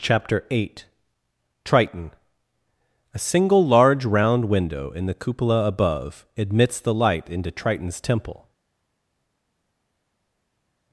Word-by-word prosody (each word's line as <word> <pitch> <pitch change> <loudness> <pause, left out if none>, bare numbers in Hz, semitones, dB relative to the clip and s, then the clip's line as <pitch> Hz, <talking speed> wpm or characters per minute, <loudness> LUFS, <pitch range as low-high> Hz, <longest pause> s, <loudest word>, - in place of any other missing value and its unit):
CHAPTER - - 0
eight 110 -6 -4 0.8
TRITON 85 -2 +1 1.0
A - - -9
single 190 +2 +4
large 130 0 +5
round 115 +2 +2
window 85 -9 -2
in 90 +3 -8
the 95 - -3
cupola 115 -2 -1
above 95 -3 -3
admits 115 +4 +1
the 115 -2 -2
light 110 -8 0
into 85 -1 -7
Triton's 90 +1 -5
temple. 120 -4 -5
110 Hz, 100 wpm, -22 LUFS, 90-120 Hz, 1.0 s, large